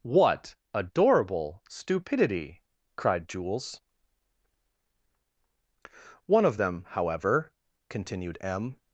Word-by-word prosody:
What - - +4 0.2
adorable 90 -2 +2
stupidity!" 180 - -1 0.3
cried 85 0 0
Jules. 90 0 -6 2.4
One 215 +2 +6
of 110 - +3
them, 90 -3 -2
however," 80 -2 0 0.4
continued 90 -3 -7
M. 95 +8 -6
95 Hz, 75 wpm, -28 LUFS, 85-110 Hz, 2.4 s, One